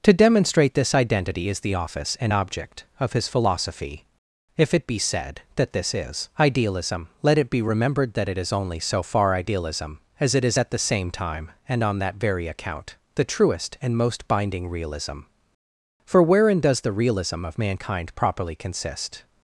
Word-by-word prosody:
To 210 - +10
demonstrate 195 - +6
this 140 -4 +2
identity 100 -8 +1
is 100 -4 -2
the 100 +1 -2
office 80 -5 -4
and 110 -3 0
object 100 -2 -3 0.2
of - - -1
his - - +1
philosophy. 70 +2 -2 0.5
If - - +3
it - - +2
be - - -3
said, - - -2 0.2
that - - +1
this - - -1
is - - -5
idealism, 100 - +1
let 150 +1 +5
it 145 -6 +2
be 125 - +1
remembered 115 +3 0
that 100 -3 -1
it 95 -1 -4
is 90 +2 -3
only 95 -4 -3
so - - -1
far 100 -2 +2
idealism, 85 -5 -4 0.2
as 140 -2 +3
it 135 -2 +3
is 120 +1 +2
at 125 -3 +2
the - - -3
same 95 -7 0
time, 85 -2 -7 0.2
and 120 -3 0
on 105 -2 0
that 95 0 -3
very 95 -5 -1
account, 80 - -9 0.2
the - - +2
truest - - +1
and 120 -2 -1
most 120 -1 -1
binding 95 -3 -1
realism. 75 -4 -7 0.8
For 185 - +6
wherein 195 +3 +6
does 140 -6 +3
the 115 - -2
realism 95 -6 -1
of 85 - -9
mankind 95 -5 -4
properly 85 -5 -2
consist? 95 -2 -7
100 Hz, 180 wpm, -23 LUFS, 90-125 Hz, 0.8 s, To